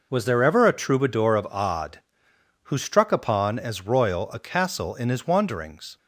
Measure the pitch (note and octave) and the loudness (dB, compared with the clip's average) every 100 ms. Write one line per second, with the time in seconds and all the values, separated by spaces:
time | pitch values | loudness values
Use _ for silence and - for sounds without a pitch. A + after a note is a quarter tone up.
0 | _ B2+ A2 A#2+ C3 A3 A3 - - C3+ | _ -4 0 4 4 6 4 2 0 0
1 | C3+ A2+ A2 A2 G2+ G2+ G2 E2 D2+ - | 2 2 2 2 0 -4 -4 -4 -8 -12
2 | _ _ _ _ _ _ - C#3 - G#3 | _ _ _ _ _ _ -6 -6 2 2
3 | G#3+ F3+ - G#2 G2+ A#2 A#2+ F#2+ F#2+ B2+ | 4 0 0 2 2 -2 -6 -8 0 2
4 | A2+ F2 G#2+ A2 - F3+ F#3 - F2+ A2 | 2 0 -4 -10 -6 -2 -2 -4 -8 -4
5 | A#2+ B2+ - F#3 G3+ G2 D#2 D2+ - - | -4 -2 0 0 0 -6 -10 -14 -20 -20